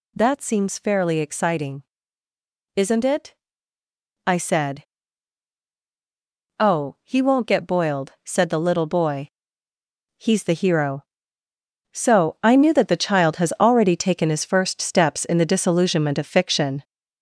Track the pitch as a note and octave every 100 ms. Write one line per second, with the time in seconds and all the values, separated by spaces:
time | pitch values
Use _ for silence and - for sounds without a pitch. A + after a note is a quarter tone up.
0 | _ - A3+ C#4+ - G#3 G3 - A3 G3
1 | F3 D#3+ D3+ - F3 E3 C#3+ C#3 _ _
2 | _ _ _ _ _ _ _ - G3 A3+
3 | B3+ D4+ - _ _ _ _ _ _ _
4 | _ _ - F3+ - E3+ C#3+ C#3 _ _
5 | _ _ _ _ _ _ _ _ _ _
6 | _ _ _ _ _ - G#3+ D#3+ C#3+ -
7 | _ B3+ C4 C4 G#3+ G3 F3 F3+ D#3+ C#3
8 | C3+ _ - - E3+ D#3+ F3 F3 D#3 F3
9 | D#3+ C#3 D3 _ _ _ _ _ _ _
10 | _ _ - G#3+ - E3 F#3+ E3 C#3+ C#3+
11 | _ _ _ _ _ _ _ _ _ -
12 | - G#3+ D#3+ - A3 C4 D4+ D4+ G#3 E3+
13 | - G3 E3 D#3 E3+ - A3 B3 G3 E3+
14 | F#3+ F3 D#3+ D#3 - F#3+ F#3+ - - G3
15 | D#3 - - E3+ D#3+ F#3 - E3+ F3+ E3
16 | D3+ C#3+ C#3+ F#3 F3+ - C#3+ C#3 _ _
17 | _ _